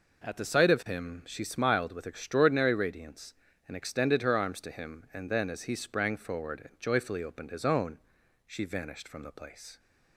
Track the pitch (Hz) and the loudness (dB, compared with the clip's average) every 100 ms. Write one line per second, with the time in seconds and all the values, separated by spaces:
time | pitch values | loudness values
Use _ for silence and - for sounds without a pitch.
0 | _ _ - 104 104 139 170 127 - 90 | _ _ -10 -6 2 6 6 6 2 -4
1 | 87 85 - - 110 - 127 104 85 85 | -4 -10 -10 -8 -6 0 4 4 2 -6
2 | 92 - - 131 151 135 131 113 95 80 | -10 -10 0 6 6 6 4 4 0 -2
3 | 80 - - _ _ _ - 92 - - | -14 -14 -18 _ _ _ -10 -8 -4 0
4 | 135 143 123 117 95 90 85 85 80 80 | 4 4 4 2 2 -4 -10 -10 -10 -12
5 | 90 98 92 110 95 85 - 117 - 104 | -12 -10 -2 0 0 -4 -6 -6 -4 0
6 | 104 107 - 85 78 76 - _ - 123 | 0 -2 -4 -4 -4 -8 -10 _ 2 2
7 | - 95 80 80 78 85 131 151 87 78 | 2 -4 -4 -8 -10 -2 2 2 0 -6
8 | _ _ _ _ _ - 95 98 78 69 | _ _ _ _ _ -6 -4 -4 -6 -10
9 | - 80 73 - 73 - - - _ _ | -12 -12 -12 -12 -16 -14 -20 -20 _ _
10 | _ | _